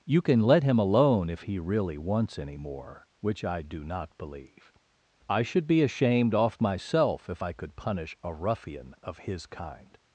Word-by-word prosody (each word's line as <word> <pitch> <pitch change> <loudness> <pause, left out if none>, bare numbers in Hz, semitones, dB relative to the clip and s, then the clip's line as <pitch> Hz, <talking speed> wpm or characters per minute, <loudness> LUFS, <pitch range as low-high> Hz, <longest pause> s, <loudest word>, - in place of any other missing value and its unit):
You 165 +6 +4
can 140 -9 +4
let 135 +9 +7
him 130 -4 +4
alone 105 -2 +4
if 85 0 -8
he 100 -3 -5
really 90 -2 -2
wants 105 +8 -2
any 70 -1 -10
more, 70 -1 -13
which 105 0 -3
I 90 -1 -4
do 75 0 -12
not 85 +1 -9
believe. 70 -3 -16 0.6
I 105 +4 +2
should 160 +7 -1
be 160 -2 +5
ashamed 120 -2 +3
off 110 +1 +2
myself 95 -2 0
if - - -7
I - - -4
could - - -13
punish 85 -7 -6
a 85 -1 -8
ruffian 80 - -6
of - - -12
his 90 -5 -8
kind." - - -15
100 Hz, 185 wpm, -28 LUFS, 80-115 Hz, 0.6 s, let